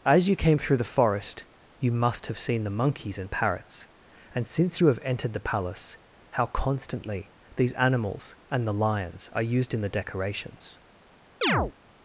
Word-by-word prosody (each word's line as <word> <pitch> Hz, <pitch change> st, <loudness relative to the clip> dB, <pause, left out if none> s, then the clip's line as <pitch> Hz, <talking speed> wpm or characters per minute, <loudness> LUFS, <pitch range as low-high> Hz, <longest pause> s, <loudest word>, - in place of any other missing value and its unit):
"As 180 Hz, +1 st, +7 dB
you 195 Hz, -, +5 dB
came 160 Hz, -4 st, +5 dB
through 145 Hz, -1 st, +2 dB
the 120 Hz, -, 0 dB
forest 105 Hz, -1 st, +2 dB, 0.3 s
you 125 Hz, -, +1 dB
must 120 Hz, -2 st, +2 dB
have 115 Hz, -, -5 dB
seen 115 Hz, -2 st, +2 dB
the 105 Hz, -, -3 dB
monkeys 110 Hz, -2 st, -1 dB
and 95 Hz, -1 st, -8 dB
parrots -, -, -2 dB, 0.5 s
and 120 Hz, -2 st, -2 dB
since 170 Hz, +1 st, +4 dB
you 170 Hz, -, +7 dB
have 140 Hz, -6 st, +5 dB
entered 125 Hz, -3 st, -2 dB
the 105 Hz, -, -4 dB
palace, 95 Hz, -5 st, -1 dB, 0.3 s
how -, -, +1 dB
constantly 125 Hz, -7 st, -4 dB, 0.2 s
these 125 Hz, -1 st, +2 dB
animals, 125 Hz, -6 st, 0 dB
and 120 Hz, -3 st, 0 dB
the 105 Hz, -, 0 dB
lions, 100 Hz, -4 st, -1 dB
are 115 Hz, -, -1 dB
used 125 Hz, +2 st, 0 dB
in 115 Hz, -, 0 dB
the 100 Hz, -, -2 dB
decorations. 100 Hz, 0 st, -5 dB
115 Hz, 165 wpm, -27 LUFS, 105-130 Hz, 0.5 s, As